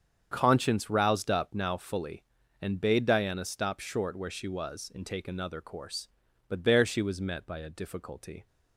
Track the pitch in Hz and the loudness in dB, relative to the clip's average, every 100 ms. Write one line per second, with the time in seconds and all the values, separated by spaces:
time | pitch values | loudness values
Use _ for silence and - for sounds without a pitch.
0 | _ _ _ - 123 127 - 110 - 107 | _ _ _ 2 6 6 4 0 2 4
1 | 104 104 - 92 78 104 92 90 - 98 | 4 2 2 0 0 -2 -2 -2 -4 -6
2 | 78 82 _ _ _ _ 98 95 107 113 | -4 -10 _ _ _ _ -4 0 4 4
3 | 123 113 98 90 90 - 101 98 - 123 | 6 4 2 -4 -6 -2 -4 -4 -4 -2
4 | 92 92 90 - 98 92 76 73 - - | -2 -4 -8 -6 -6 -6 -6 -8 -12 -12
5 | 92 95 90 92 90 80 - 85 73 - | -8 -8 -6 -8 -6 -8 -10 -12 -10 -10
6 | - _ _ _ _ 98 92 120 113 - | -12 _ _ _ _ 0 6 6 6 2
7 | 101 90 95 82 - 82 78 80 82 90 | -2 -2 -4 -6 -8 -10 -10 -10 -10 -10
8 | - 71 - 82 _ _ _ | -12 -14 -14 -16 _ _ _